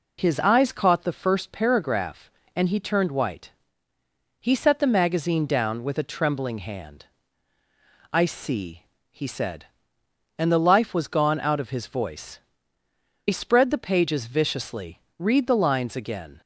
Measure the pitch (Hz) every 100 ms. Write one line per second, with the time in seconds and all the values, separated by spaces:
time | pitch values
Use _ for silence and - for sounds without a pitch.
0 | _ - 180 143 185 240 269 - 190 175
1 | - - 185 190 - - 226 247 143 107
2 | 85 - - _ _ - 180 208 - 208
3 | 190 135 110 80 - _ _ _ _ _
4 | _ _ _ _ 240 262 302 294 269 208
5 | 175 170 165 165 147 135 110 117 127 143
6 | 143 - 156 135 131 113 92 98 78 71
7 | - _ _ _ _ _ _ _ _ _
8 | _ 165 175 - - 113 90 85 _ _
9 | _ _ 139 - 104 80 - _ _ _
10 | _ _ _ - 165 165 170 202 233 175
11 | 147 160 151 156 147 147 127 127 - 131
12 | 101 78 - - _ _ _ _ _ _
13 | _ _ - 185 - 240 254 247 - 185
14 | 170 151 117 143 151 135 - 113 87 -
15 | _ _ 180 262 254 233 160 131 123 135
16 | 110 104 78 67